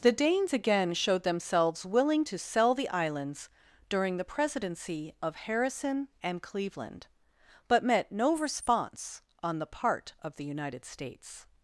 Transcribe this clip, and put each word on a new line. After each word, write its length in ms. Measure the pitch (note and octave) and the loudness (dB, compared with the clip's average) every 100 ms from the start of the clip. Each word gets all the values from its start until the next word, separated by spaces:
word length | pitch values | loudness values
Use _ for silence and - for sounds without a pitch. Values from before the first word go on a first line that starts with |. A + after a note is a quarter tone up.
The 100 | A#3+ | 4
Danes 400 | A#3+ D4 F#4+ G4 | 4 2 4 2
again 440 | B3+ G#3+ G3+ F3+ | 0 2 2 2
showed 260 | E3+ - F#3 | 0 2 2
themselves 640 | F3+ E3+ - F3 E3 E3 | 2 0 2 4 4 0
willing 400 | F#3 A3 C#4+ D4+ | 0 2 4 2
to 140 | D4+ F3+ | 0 -4
sell 360 | - A3+ A#3 | -2 4 4
the 140 | B3+ C4+ | 4 0
islands 640 | F3+ D#3+ D3 C#3+ C#3+ - _ _ _ _ | 0 0 -2 -6 -8 -14 _ _ _ _
during 260 | G3 F#3+ F3+ | 0 0 -2
the 80 | |
presidency 920 | F#3 - D4 C#4 G3 E3 - D#3 D#3+ - | -4 -2 -2 0 -4 -6 -6 -6 -8 -6
of 140 | E3 - | -6 -6
Harrison 720 | - A3+ C4 - C#4+ C4+ C#4 _ | -4 0 0 -2 -2 -2 -4 _
and 200 | F3 F3+ | -6 -6
Cleveland, 640 | - G3+ G3 D3+ A2 - - _ _ _ _ - _ | -6 -6 -4 -6 -12 -12 -20 _ _ _ _ -20 _
but 160 | A#3+ | 2
met 260 | B3 A3 - | 4 2 2
no 240 | G3+ C4 D#4+ | 0 2 2
response 840 | D4+ - - A#3+ C#3 - - - _ _ | -2 -2 0 0 0 -10 -14 -14 _ _
on 140 | E3+ D#3+ | -4 -4
the 80 | D3+ | -6
part 480 | - A#3+ D3+ - _ | -2 0 0 -6 _
of 140 | D#3+ - | -12 -8
the 100 | C#3+ | -8
United 400 | C#3+ C#3+ C3+ - | -6 -8 -10 -16
States. 600 | - C#3 - - - - _ | -12 -12 -12 -18 -20 -20 _